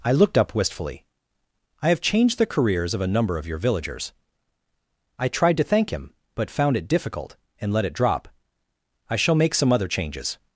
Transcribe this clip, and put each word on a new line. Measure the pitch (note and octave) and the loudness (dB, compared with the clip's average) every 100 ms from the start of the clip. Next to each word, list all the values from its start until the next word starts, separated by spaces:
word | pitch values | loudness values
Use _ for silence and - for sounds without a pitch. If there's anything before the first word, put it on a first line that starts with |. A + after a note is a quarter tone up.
I | B2 | 2
looked | C#3 G#3 B2 | 4 4 4
up | G2+ | 2
wistfully. | G#2+ F#2+ - D#2 C2+ _ _ _ _ _ _ _ _ | 0 -2 -4 -10 -10 _ _ _ _ _ _ _ _
"I | D#3 | 0
have | F3 | 0
changed | - G#3+ A#3+ - | 0 2 2 2
the | |
careers | A3+ - A#2 F2+ E2+ | 0 2 2 2 -2
of | G#2 | -2
a | F#2 | 0
number | G#2+ G#2+ E2 | 0 0 -4
of | |
your | D#2 D#2+ | -6 -4
villagers." | A#2 F#2+ D2+ B1 - _ _ _ _ _ _ _ _ _ _ - | -2 -2 -6 -10 -12 _ _ _ _ _ _ _ _ _ _ -4
I | B2+ | -4
tried | - E3+ E3 | 2 2 2
to | |
thank | - G#3+ G#3+ | 2 0 0
him, | D2+ C#2 _ _ | -4 -10 _ _
but | - A2 | -8 -6
found | - C#3+ | 0 0
it | A#2 E2+ | 0 0
difficult, | E3+ - - C2+ - _ _ | -2 -2 -10 -12 -18 _ _
and | G#2 | -2
let | G#2+ | 0
it | F#2+ | -2
drop. | D#2 B2 C#2+ - _ _ _ _ _ _ _ _ | 0 0 0 -6 _ _ _ _ _ _ _ _
"I | |
shall | A2+ - | -2 2
make | D#3 D#3+ | 2 2
some | - C3 | 2 2
other | B2 F#2 | 2 0
changes. | - D#2 C#2 B1 - _ | -4 -6 -6 -10 -10 _